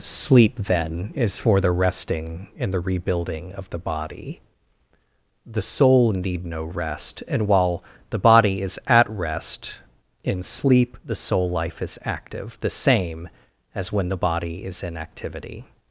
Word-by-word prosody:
Sleep, 120 -2 +6
then, 90 -2 -3
is 115 -7 +1
for 100 -4 +3
the 90 -2 +2
resting 90 -1 0
and 95 - -4
the 95 - 0
rebuilding 90 -1 -4
of 95 -1 -12
the - - -7
body. 80 -2 -8 1.0
The 110 -1 -4
soul 130 -4 +5
need 90 -2 -4
no 80 -2 -7
rest, 80 -1 -5
and 105 - -2
while 90 -4 +2 0.3
the - - -4
body 105 -3 +6
is 95 -1 0
at 120 -3 +6
rest 85 -7 -3 0.4
in 90 -2 -3
sleep 125 +4 +3
the 115 - -5
soul 95 -3 +1
life 85 -1 -5
is - - -3
active - - -8
the - - -1
same 85 -1 +2 0.4
as 95 +3 -5
when 100 -4 -1
the 95 - -3
body 85 0 -3
is 90 -1 -4
in 85 -2 -7
activity. 80 0 -11
90 Hz, 150 wpm, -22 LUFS, 85-105 Hz, 1.0 s, Sleep